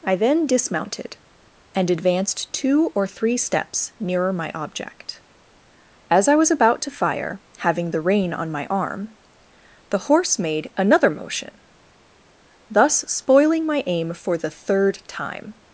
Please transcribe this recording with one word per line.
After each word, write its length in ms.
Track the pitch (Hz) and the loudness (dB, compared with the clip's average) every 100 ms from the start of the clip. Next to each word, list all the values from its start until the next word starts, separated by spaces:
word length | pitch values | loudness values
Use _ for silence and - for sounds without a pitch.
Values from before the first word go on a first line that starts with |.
I 120 | 320 | 0
then 320 | 185 226 320 302 | 2 2 2 2
dismounted, 680 | 254 - 160 - - - - _ _ _ _ _ | 0 0 -4 -6 -10 -12 -16 _ _ _ _ _
and 160 | 190 180 | -2 0
advanced 600 | 170 185 180 196 - - | 2 2 0 -2 -6 -8
two 400 | - 262 285 330 | -4 2 2 2
or 100 | 202 | 0
three 320 | 196 - 226 247 | -4 -2 -2 0
steps 540 | - 160 - - - _ | -2 -2 -2 -8 -8 _
nearer 340 | 180 180 185 | -2 0 0
my 180 | 185 160 | -2 -6
object. 680 | 160 151 - - - - - _ _ _ _ _ _ _ _ _ | -8 -10 -10 -12 -14 -16 -16 _ _ _ _ _ _ _ _ _
As 180 | 175 202 | 2 6
I 80 | |
was 140 | 302 320 | 4 4
about 320 | 330 226 - | 4 2 2
to 80 | - | -6
fire, 500 | - 170 - - 196 _ - | -4 -4 -2 -6 -10 _ -4
having 340 | 175 165 170 | -2 0 -2
the 100 | 160 | -2
rein 320 | 165 208 180 | 2 2 0
on 180 | - 160 | -4 -6
my 140 | 151 | -6
arm, 460 | - 196 170 76 214 - _ _ _ _ _ - _ | -4 -2 -2 -6 -10 -14 _ _ _ _ _ -20 _
the 180 | 196 - | -4 2
horse 300 | 311 359 - | 2 2 -2
made 320 | 165 156 - | -2 -4 -4
another 360 | - 190 311 247 | 0 4 6 4
motion, 400 | - 95 - - - _ _ _ _ _ _ _ _ _ _ _ | 0 -8 -10 -10 -18 _ _ _ _ _ _ _ _ _ _ _
thus 320 | 208 285 - - | 4 4 2 -4
spoiling 580 | - - 269 302 320 | -6 4 6 6 2
my 180 | 320 294 | 0 -2
aim 280 | - 175 165 | -2 -2 -4
for 240 | 170 - 170 | -6 -4 -4
the 140 | - | -4
third 520 | - - 196 196 196 - | -8 -2 2 2 0 -12
time. 480 | - 147 - - - _ | -10 -8 -10 -14 -18 _